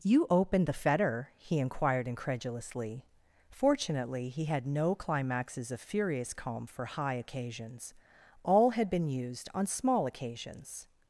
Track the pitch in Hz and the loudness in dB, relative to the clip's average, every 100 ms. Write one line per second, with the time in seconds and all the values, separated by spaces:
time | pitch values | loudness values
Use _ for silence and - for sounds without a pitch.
0 | 190 269 339 180 190 190 170 - 151 151 | 6 4 6 4 6 4 2 2 2 4
1 | 185 117 139 _ - 160 131 - 147 127 | 2 0 -6 _ -2 0 0 2 2 2
2 | 123 120 - 123 127 120 - 123 113 117 | 0 -4 -4 -4 -4 -8 -8 -6 -6 -8
3 | - _ _ _ _ - 269 285 - 143 | -14 _ _ _ _ 2 2 2 0 -2
4 | 120 131 127 131 156 147 131 143 165 196 | -2 -4 -4 -4 -2 0 0 0 0 0
5 | - 147 135 123 123 - 120 123 - 208 | -2 -2 0 -2 -4 -8 -8 -8 -4 -2
6 | 202 135 120 - 131 117 117 - 120 - | 0 -2 -4 -8 -8 -8 -8 -8 -8 -4
7 | 139 123 117 135 120 110 113 113 - - | -2 -4 -6 -8 -6 -8 -10 -12 -16 -18
8 | _ - - - - 196 247 226 202 175 | _ -20 -20 -8 4 6 6 4 0 2
9 | 160 131 123 123 - 190 196 - 262 247 | 0 -2 -4 -8 -8 -2 -2 0 2 2
10 | 135 - 123 117 - - - - - _ | 2 -2 -8 -8 -12 -12 -14 -16 -16 _